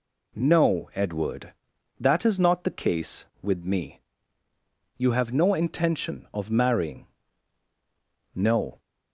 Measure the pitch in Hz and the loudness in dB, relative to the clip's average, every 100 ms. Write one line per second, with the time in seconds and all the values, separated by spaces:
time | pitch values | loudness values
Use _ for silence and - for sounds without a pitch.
0 | _ _ _ 107 135 165 135 90 - 95 | _ _ _ -2 2 4 4 0 -4 -4
1 | 98 80 76 65 - _ _ _ _ _ | -2 0 -4 -4 -14 _ _ _ _ _
2 | 131 156 226 185 175 175 - - 107 85 | 0 2 0 2 2 2 -4 -2 -2 -2
3 | 80 - - _ 101 92 87 98 71 - | -4 -8 -12 _ -2 -2 0 -2 -4 -14
4 | _ _ _ _ _ _ _ _ _ _ | _ _ _ _ _ _ _ _ _ _
5 | 123 120 120 131 185 170 170 - 170 165 | 0 2 0 2 2 2 -2 0 -2 0
6 | - 67 - 104 101 113 127 113 80 64 | -4 -8 -8 -6 0 2 2 2 -2 -6
7 | - _ _ _ _ _ _ _ _ _ | -20 _ _ _ _ _ _ _ _ _
8 | _ _ _ - 107 117 69 - _ _ | _ _ _ -2 0 0 -2 -12 _ _
9 | _ | _